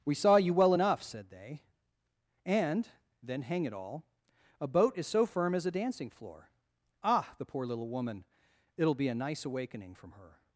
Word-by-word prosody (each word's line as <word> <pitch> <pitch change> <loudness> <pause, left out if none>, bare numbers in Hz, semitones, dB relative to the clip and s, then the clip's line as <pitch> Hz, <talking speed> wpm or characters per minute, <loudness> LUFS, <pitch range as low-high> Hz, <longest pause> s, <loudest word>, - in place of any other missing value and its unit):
"We 145 - 0
saw 205 +7 +7
you 185 -3 +5
well 185 0 +7
enough," 185 +2 +3
said 105 -4 -12
they. 125 +11 -16 0.8
"And, 210 +2 0 0.3
then, 130 +3 -7
hang 175 +3 -3
it 120 - -5
all, 100 +12 -11 0.5
a 145 - -4
boat 180 - +3
is 165 -3 -5
so 225 +2 +3
firm 175 -2 -1
as 180 0 -2
a - - +1
dancing 185 - -5
floor. - - -18 0.5
Ah! - - +2
the - - -7
poor 135 -2 -6
little 115 -1 -6
woman, 115 -6 -6 0.5
it'll 160 -2 +2
be 135 0 -1
a 120 - -3
nice 145 +5 -5
awakening 125 -8 -8
from 95 -2 -21
her." 85 -8 -25
145 Hz, 190 wpm, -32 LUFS, 115-180 Hz, 0.8 s, saw